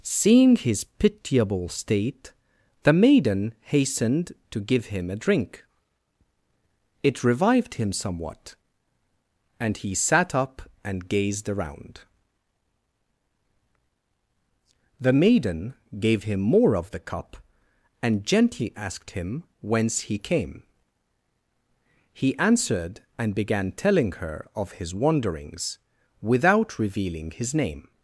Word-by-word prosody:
Seeing 245 +5 +7
his 115 - -1
pitiable 115 - 0
state, 115 +5 -4 0.5
the 145 - +7
maiden 165 - +5
hastened 135 +4 0 0.2
to 115 - -6
give 115 +3 -1
him 95 -3 -7
a - - -5
drink. 105 - -1 1.4
It 140 - +1
revived 230 - +3
him 105 -4 -3
somewhat, 85 -5 -7 1.0
and 110 -4 -2
he 100 -2 -7
sat 165 - +3
up 130 0 -2 0.2
and 95 -3 -8
gazed 100 +1 -2
around. 95 -8 -8 3.0
The 130 0 +3
maiden 135 - +3 0.2
gave 110 0 +1
him 105 -3 -3
more 100 - +4
of - - -6
the - - -10
cup - - -11 0.7
and 110 -4 0
gently 200 - +2
asked - - -10
him 115 - -8 0.2
whence 115 +1 0
he 105 - -5
came. 105 - -3 1.5
He 135 -1 -1
answered 185 - +1 0.2
and 110 -4 -2
began 100 -2 -2
telling 175 - +2
her 80 -1 -10
of - - -6
his 85 0 -10
wanderings 100 - -2 0.4
without 180 - +3
revealing 95 -7 -5
his 120 +4 -5
name. 75 - -3
110 Hz, 110 wpm, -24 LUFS, 100-145 Hz, 3.0 s, Seeing